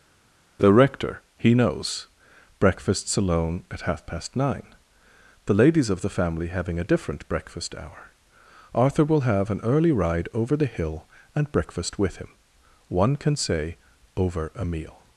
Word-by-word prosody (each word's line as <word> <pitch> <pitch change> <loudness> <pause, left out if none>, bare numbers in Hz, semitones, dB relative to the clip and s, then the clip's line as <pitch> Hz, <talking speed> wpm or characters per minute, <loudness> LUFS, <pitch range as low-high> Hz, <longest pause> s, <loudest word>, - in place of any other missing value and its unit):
The 100 0 +8
rector, 135 +2 +4 0.2
he 115 +1 +6
knows, 120 -2 0 0.5
breakfasts - - +1
alone 85 -2 0
at - - -8
half - - -3
past - - -9
nine, - - -2 0.7
the 105 - +3
ladies 145 +3 +6
of 95 -2 -2
the 100 -1 -4
family 85 -2 -2
having 90 -1 -4
a 85 - -3
different 80 - -2
breakfast - - -6
hour; - - -16 0.6
Arthur 135 +7 +4
will 155 0 +3
have 100 -6 +1
an 100 -2 -3
early 155 +9 +4
ride 85 - 0
over 115 +6 +1
the 150 -5 0
hill 80 -7 -6 0.3
and 150 -1 -1
breakfast 85 0 -3
with - - -1
him. - - -16 0.5
One 100 +11 +2
can 150 0 0
say 85 - -2 0.4
over 85 -4 -2
a 95 - -7
meal. 80 -2 -8
100 Hz, 155 wpm, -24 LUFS, 85-135 Hz, 0.7 s, The